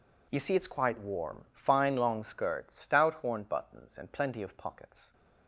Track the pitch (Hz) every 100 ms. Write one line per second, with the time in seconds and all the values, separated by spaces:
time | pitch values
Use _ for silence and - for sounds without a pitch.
0 | _ _ _ 139 - 185 - - 127 113
1 | 101 95 78 - - - - 135 139 131
2 | 120 110 107 - 95 76 - - - 147
3 | 160 156 123 113 98 71 - 57 62 -
4 | 76 - 139 113 95 - 82 - - -
5 | - _ _ _